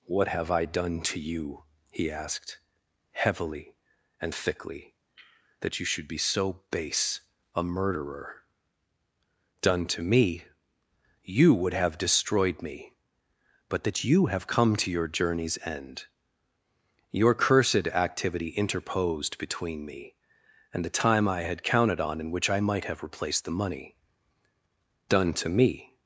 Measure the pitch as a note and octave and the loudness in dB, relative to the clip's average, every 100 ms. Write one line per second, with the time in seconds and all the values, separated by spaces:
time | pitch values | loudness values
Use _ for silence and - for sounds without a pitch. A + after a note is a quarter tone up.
0 | - F#2+ F#2+ F2 E2 E2+ E2 F2+ F2+ E2+ | 0 0 2 0 0 0 2 0 0 -2
1 | D#2 F2 D2+ E2 D2 C#2 _ _ _ - | -4 -4 -4 -4 -6 -10 _ _ _ -4
2 | D#2+ D2+ D#2 - - - _ _ _ _ | -4 -4 -6 -8 -10 -18 _ _ _ _
3 | _ - A2 F#2+ E2 D2+ - _ _ _ | _ 0 0 0 -6 -6 -12 _ _ _
4 | _ _ E2+ - - - - - - _ | _ _ -8 -2 -4 -4 -10 -14 -16 _
5 | _ - - _ _ _ F2 - F2 - | _ -20 -20 _ _ _ -6 -4 -6 -6
6 | D2+ D#2 - G#2 F#2+ F#2 _ E2+ D2+ - | -6 -6 -2 -2 -2 -4 _ -6 -4 -4
7 | - - _ _ _ - F2 F2+ G2 E2+ | -4 -6 _ _ _ -4 -2 0 -2 -2
8 | C#2+ C#2+ - - _ _ _ _ _ _ | -6 -10 -12 -16 _ _ _ _ _ _
9 | _ _ _ _ _ _ G2 F2+ E2 - | _ _ _ _ _ _ 0 0 -2 -4
10 | F2 B2 G2+ F2 - _ _ _ _ _ | 2 4 4 0 -12 _ _ _ _ _
11 | _ _ - G2 E3+ G2+ F2+ D#2+ F2 D#2 | _ _ -4 6 6 6 2 2 0 0
12 | F2 - - G#2 F#2+ E2+ E2 D2 - _ | 0 0 2 2 2 0 -8 -10 -16 _
13 | _ _ _ _ _ _ _ F#2 G#2+ - | _ _ _ _ _ _ _ -2 -2 -2
14 | A2 F3 F3 F#2 - - A#2 G#2 - F2 | 2 4 4 0 0 4 4 4 0 -2
15 | E2 - F2 E2+ E2 - E2+ D2+ C2+ C2 | -2 0 0 0 -2 -6 -6 -8 -10 -16
16 | - _ _ _ _ _ _ _ _ _ | -18 _ _ _ _ _ _ _ _ _
17 | _ G2 A2+ A#2 - C3+ A#2+ G#2+ E2+ F2 | _ 4 4 6 6 6 6 2 2 0
18 | F2 - F#2+ E2+ E2 G#2 G#2 F#2 - F#2+ | 0 -2 -4 -2 -4 -2 -2 -2 -4 -2
19 | F2+ D#2 D2 - - - E2+ D#2 D2+ C#2+ | 0 -2 -6 -6 -8 -6 -6 -6 -10 -12
20 | - _ _ _ _ _ _ F#2 E2+ - | -16 _ _ _ _ _ _ -6 -4 2
21 | A2+ A2 G#2 F2+ E2+ E2+ - A#2+ A2+ E2 | 4 4 2 0 -4 -6 0 4 4 2
22 | D2+ D#2 D#2+ F2+ F#2+ G2+ G2+ G2+ - D#2+ | -2 -4 -4 -2 0 2 2 0 -4 -8
23 | D#2 - D#2 - - F2 G2+ C#2 - _ | -10 -6 -4 -4 -4 -2 -2 -4 -12 _
24 | _ _ _ _ _ _ _ _ _ _ | _ _ _ _ _ _ _ _ _ _
25 | _ F#2+ F2+ D#2+ - F#2+ B2 - - _ | _ 2 4 0 0 4 4 2 -14 _